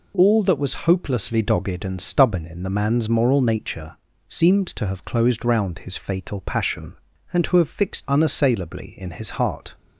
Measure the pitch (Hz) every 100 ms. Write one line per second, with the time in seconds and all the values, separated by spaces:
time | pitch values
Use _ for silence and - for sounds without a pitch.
0 | _ 135 190 220 190 143 139 - - 185
1 | - 123 - 113 107 98 92 90 95 92
2 | - - 127 92 80 82 92 101 107 120
3 | 110 113 120 139 120 113 - - 78 -
4 | _ _ _ - 165 202 185 - 98 95
5 | - 120 120 117 120 117 95 82 - -
6 | - 95 - 101 - 117 - - 80 -
7 | _ _ _ 180 - 175 160 - 98 -
8 | - 139 156 - 135 104 85 80 78 -
9 | 92 - 110 - 120 73 - - _